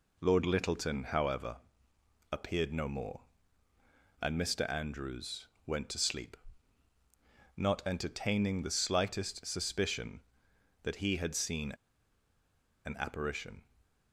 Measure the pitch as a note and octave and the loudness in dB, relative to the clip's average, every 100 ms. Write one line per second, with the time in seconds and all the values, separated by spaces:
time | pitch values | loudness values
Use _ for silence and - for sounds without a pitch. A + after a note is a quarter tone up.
0 | _ _ F2 F#2 E2+ F#2 - E2 E2 C#2+ | _ _ 6 6 6 4 4 0 0 -2
1 | C2 D#2 C#2+ C2 B1 A1+ - _ _ _ | 0 2 2 0 -4 -10 -16 _ _ _
2 | _ _ _ - - F2 D#2 D#2+ C#2+ C#2 | _ _ _ -6 -2 0 2 0 -2 -2
3 | G#1+ - - _ _ _ _ _ _ _ | -6 -8 -16 _ _ _ _ _ _ _
4 | _ _ D2 E2 F2 - - D2 D2+ C#2+ | _ _ 0 2 0 0 0 0 -2 -4
5 | C2+ B1 - - - _ - D2+ C#2 - | -6 -6 -8 -10 -12 _ -2 -2 -2 0
6 | - C#2+ B1 - - - _ _ _ _ | 0 0 -8 -14 -16 -18 _ _ _ _
7 | _ _ _ - - - G2 G2 F#2+ F2+ | _ _ _ -20 -18 0 2 2 0 -2
8 | A2+ - G#2 G#2 G2+ F#2+ D2+ - - F#2 | -2 -2 0 2 2 0 0 0 2 4
9 | G2 - F#2 - - F2+ - - F#2+ - | 2 0 -4 -6 -6 -4 -2 0 0 0
10 | A#1 - - _ _ _ _ _ - - | -6 -10 -20 _ _ _ _ _ -6 0
11 | G2 F2+ E2+ D#2 - D#2+ D2 - _ _ | 0 2 0 0 -2 -2 -4 -6 _ _
12 | _ _ _ _ _ _ _ _ - C2+ | _ _ _ _ _ _ _ _ -10 -4
13 | C#2+ - D2 C#2+ - - _ _ _ _ | -4 0 -2 -2 -8 -14 _ _ _ _
14 | _ | _